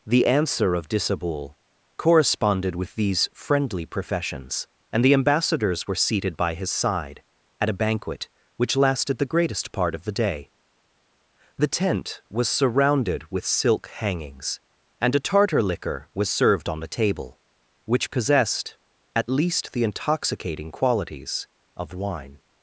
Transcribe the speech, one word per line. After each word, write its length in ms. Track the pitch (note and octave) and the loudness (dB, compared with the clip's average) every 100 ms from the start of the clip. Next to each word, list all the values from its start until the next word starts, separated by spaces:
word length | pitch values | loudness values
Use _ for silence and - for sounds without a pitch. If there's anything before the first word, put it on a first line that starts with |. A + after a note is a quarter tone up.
The 200 | - B2 | 4 4
answer 480 | A#2 C#3 D#3 - G2+ | 6 4 2 2 2
of 160 | F2 E2 | 2 0
Disabul 640 | G#2+ - F2+ E2+ D2+ C#2+ - _ _ _ | -2 0 -2 -2 -4 -6 -12 _ _ _
corresponded 800 | - D#3+ E3 D3 - G#2+ F#2+ F#2 | -2 4 6 4 2 2 2 0
with 200 | F2 F2+ | -2 -6
these 340 | - G#2 F2+ - | -2 0 0 -2
friendly 500 | - - C#3+ C#3 F#2+ | -6 0 0 0 -4
professions, 800 | E2 G2+ - F#2 - C#2+ C2 - - _ _ | -4 -6 -4 -4 -4 -8 -6 -8 -8 _ _
and 100 | A#2 | 2
the 100 | B2+ | 4
ambassadors 760 | C#3 C3+ D3+ - D3 G#2 F2 - | 4 4 0 0 0 0 -2 -4
were 80 | F#2 | -2
seated 400 | - G2+ F#2+ D#2 | 0 0 -2 -2
by 180 | E2+ | -4
his 160 | E2 F#2 | -2 -6
side, 540 | - A#2 F#2 D2 C#2+ _ _ _ _ | -2 -2 -2 -6 -14 _ _ _ _
at 100 | G#2+ | -2
a 100 | F#2+ | 0
banquet 500 | A2 A2 - D2 - _ _ | 0 -2 -4 -8 -12 _ _
which 220 | - A#2+ C3+ | -4 0 2
lasted 420 | C3+ C3+ - B2+ | 2 2 -2 -2
the 140 | C3+ | 0
greatest 400 | E3 E3+ A2 - | 0 0 -4 -6
part 240 | - F2 D#2+ | -2 -2 -2
of 80 | |
the 80 | G#2+ | -4
day: 400 | G2+ G2 D2+ C#2+ _ _ _ _ _ _ _ _ _ _ - | -2 -2 -2 -10 _ _ _ _ _ _ _ _ _ _ -2
the 100 | C#3+ | -2
tent 540 | - F#3 G#2+ - - _ | 2 0 0 -4 -14 _
was 180 | A2 B2 | -2 -2
surrounded 800 | - C3 A#2+ C#3 D3 F#2+ D#2+ - | 2 2 4 4 4 2 -2 -2
with 160 | F2+ | -4
silk 440 | - - B2 A2 - | -2 0 2 2 -2
hangings, 720 | - A2 F2 D2 C#2 - - _ _ _ _ | -4 -4 -4 -8 -10 -10 -10 _ _ _ _
and 160 | B2 C#3 | 0 2
a 40 | |
Tartar 400 | - G3 G#3 C#3+ | 2 2 4 2
liquor 480 | G2+ F2 - C#2 - | 2 -2 -4 -6 -6
was 140 | F#2+ G#2 | -4 -2
served 400 | - A#2+ F#2+ - | 4 4 4 0
on 100 | D#2 | -4
the 160 | D#2 | -6
table, 460 | - G#2+ D#2 C2 - _ _ _ _ | 0 0 0 -8 -14 _ _ _ _
which 260 | - A#2+ - | -2 -2 0
possessed 680 | B2+ A2+ C#3+ A2+ - - - _ _ _ A2+ | -2 2 4 4 -2 -8 -16 _ _ _ -4
at 120 | A2+ | 0
least 440 | C3 F3 - - | 0 0 -2 -4
the 100 | A#2+ | -2
intoxicating 880 | A2+ - - D#3 - - F#2 D2+ D#2+ | -2 0 -2 -2 -2 -4 -6 -6 -8
qualities 800 | - B2+ A#2 E2+ C#2 C2+ - - _ _ | 0 2 2 -2 -8 -8 -10 -10 _ _
of 180 | - E2+ | -12 -10
wine. 460 | F2+ G2 E2 C#2 C#2 _ _ | -6 -6 -6 -10 -20 _ _